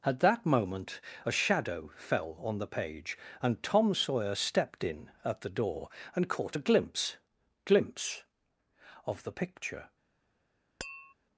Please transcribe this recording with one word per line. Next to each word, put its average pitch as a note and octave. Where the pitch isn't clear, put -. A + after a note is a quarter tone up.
At B2+
that G#3
moment F#2+
a A#2+
shadow G2
fell E2
on G#2+
the G2+
page D#2+
and A#2+
Tom G#3+
Sawyer G#2+
stepped -
in D#2+
at A2+
the G#2
door F#2
and F3+
caught -
a A3+
glimpse -
glimpse -
of G#2
the G#2
picture. -